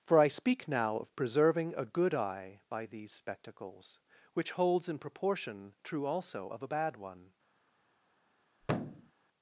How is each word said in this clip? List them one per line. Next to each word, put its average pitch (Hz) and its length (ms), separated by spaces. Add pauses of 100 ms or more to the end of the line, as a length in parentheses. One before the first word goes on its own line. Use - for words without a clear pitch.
For 165 140
I 151 100
speak - 400
now 113 300
of - 180
preserving 156 600
a 135 100
good 170 300
Eye 98 540
by 113 180
these 107 240
Spectacles, - 880 (340)
which - 200
holds 180 360
in 156 80
proportion 120 880
true 143 240
also 143 420
of 113 160
a 131 80
bad 151 240
one. 95 380 (2000)